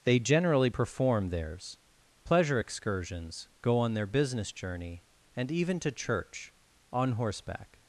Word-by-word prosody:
They 125 0 +6
generally 140 +1 +5
perform 120 -3 +1
theirs 85 +1 -7 0.5
pleasure 170 -7 +5
excursions, 90 -6 -5
go 120 0 +3
on 120 -1 +2
their 105 -1 -1
business 125 -2 0
journey, 85 -2 -9 0.3
and 125 +3 -3
even 175 +2 0
to 155 -2 -1
church, 120 - -5 0.4
on 125 +1 +1
horseback. 110 -4 -5
120 Hz, 130 wpm, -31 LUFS, 95-135 Hz, 0.5 s, They